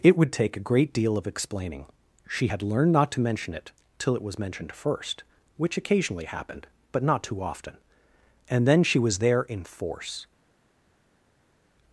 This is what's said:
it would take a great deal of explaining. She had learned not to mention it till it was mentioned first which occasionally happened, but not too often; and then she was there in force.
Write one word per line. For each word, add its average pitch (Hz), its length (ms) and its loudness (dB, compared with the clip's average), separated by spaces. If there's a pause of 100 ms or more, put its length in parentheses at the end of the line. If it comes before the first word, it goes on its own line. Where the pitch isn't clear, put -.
it 185 140 8
would 160 140 2
take - 260 -2
a 95 40 -8
great 127 320 2
deal 110 240 0
of 101 100 -4
explaining. 90 580 -8 (420)
She - 200 -2
had 101 180 -2
learned 123 300 2
not 147 200 4
to 131 80 -2
mention 113 320 -2
it - 180 -12 (260)
till 127 180 0
it 107 80 -6
was 101 160 -8
mentioned 92 340 -8
first - 500 -8 (340)
which 160 200 -2
occasionally 185 460 0
happened, - 440 -10 (260)
but 127 100 0
not 139 180 2
too 95 220 -8
often; - 320 -8 (720)
and 123 160 2
then 151 160 8
she 160 160 2
was 113 220 2
there 120 240 4
in 98 220 -8
force. - 600 -10 (1700)